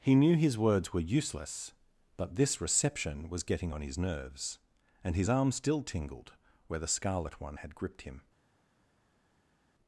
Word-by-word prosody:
He 135 - +7
knew 155 +6 +8
his 155 -7 +4
words 105 -5 +3
were 85 -3 -1
useless, 145 - -2 0.4
but - - -5
this 140 +1 +3
reception 80 - +1
was 90 -2 -4
getting 90 -1 -2
on 75 -1 -7
his 70 0 -8
nerves 70 -8 -4 0.4
and 90 -1 -2
his 95 +2 +2
arm 135 +2 +4
still 140 +3 0
tingled 80 - -8 0.3
where 80 - -4
the 80 - -7
scarlet 95 -1 -1
one - - -10
had - - -14
gripped - - -8
him. 70 -1 -15
95 Hz, 160 wpm, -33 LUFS, 80-135 Hz, 0.4 s, knew